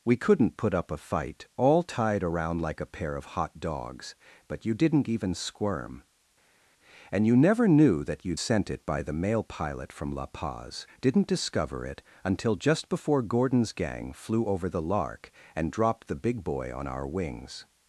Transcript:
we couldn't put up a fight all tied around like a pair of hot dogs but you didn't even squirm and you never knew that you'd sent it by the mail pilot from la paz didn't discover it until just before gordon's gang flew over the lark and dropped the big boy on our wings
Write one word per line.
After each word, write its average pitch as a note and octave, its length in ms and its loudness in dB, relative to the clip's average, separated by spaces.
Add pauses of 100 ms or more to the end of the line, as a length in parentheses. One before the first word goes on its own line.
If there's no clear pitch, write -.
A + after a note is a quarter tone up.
we A#2+ 140 4
couldn't C3+ 400 4
put G2+ 160 0
up F2 160 0
a D2 80 -4
fight - 480 -6 (120)
all D3 260 4
tied G#2+ 400 0
around E2+ 360 0
like D#2+ 220 -4
a D#2 60 -6
pair D2+ 280 -6
of - 220 -8
hot D#2+ 220 -4
dogs B1+ 560 -8 (320)
but - 180 -10
you A2 80 0
didn't D3 340 4
even G#2 280 -2
squirm B1+ 680 -6 (1080)
and G#2 160 2
you A#2+ 100 6
never G#3+ 320 6
knew C#3+ 360 6
that D2+ 200 -6
you'd E2+ 160 -2
sent G#2 320 0
it C#2 160 -6
by D2 160 -2
the D2+ 120 -6
mail G2 320 -2
pilot C#2 480 -8
from D2+ 180 -8
la C2+ 140 -6
paz A#1+ 640 -10 (140)
didn't F#3 280 2
discover C#2+ 560 -4
it - 180 -10 (220)
until F#2+ 320 0
just D3+ 320 -2
before D3 340 0
gordon's A#2+ 480 2
gang C2 400 -6
flew A2 340 -2
over F#2+ 240 -2
the E2+ 140 -4
lark D#2+ 480 -4 (240)
and D#2 160 -2
dropped A2+ 380 0
the E2+ 80 -4
big A2+ 260 -2
boy C2 320 -4
on C#2 100 -6
our C2+ 220 -6
wings C#2+ 580 -6 (240)